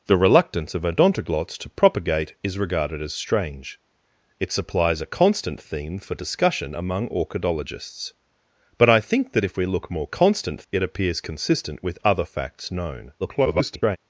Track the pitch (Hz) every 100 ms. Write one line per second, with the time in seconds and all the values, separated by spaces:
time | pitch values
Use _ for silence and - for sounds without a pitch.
0 | - 92 95 147 - 87 78 87 85 85
1 | 185 185 85 78 85 - - - 196 107
2 | 82 80 80 _ 98 92 95 87 73 78
3 | 76 - - 110 82 69 65 - _ _
4 | _ _ _ _ 92 - 92 92 85 80
5 | 80 - 190 208 90 76 - 76 76 92
6 | - - 87 - 175 - 71 76 90 92
7 | - 90 80 - 90 80 67 - - -
8 | - _ _ _ _ _ _ _ 120 113
9 | - 247 - - 98 - 90 92 - 85
10 | 73 - 190 208 - 76 - 95 92 -
11 | 92 82 - 78 - 165 - 73 90 85
12 | 107 90 80 - 67 - - 90 85 64
13 | 53 _ 95 - 131 - - - 110 92